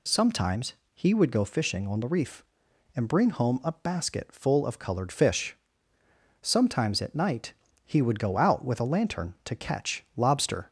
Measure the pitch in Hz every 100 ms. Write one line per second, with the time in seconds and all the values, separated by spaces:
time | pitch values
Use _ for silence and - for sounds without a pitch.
0 | - - 233 - 92 98 123 - _ _
1 | 175 214 156 113 98 - 156 92 98 104
2 | 120 175 135 - _ _ _ _ _ -
3 | 113 165 240 165 123 127 165 - 170 180
4 | - - - - 135 143 131 - - 92
5 | 92 - 135 - - - _ _ _ _
6 | _ _ _ _ - 254 247 - 110 98
7 | - 147 190 117 - _ _ _ _ 151
8 | 120 110 107 98 151 135 131 117 120 175
9 | 220 - 85 - - - - - - -
10 | _ - 123 143 - 90 -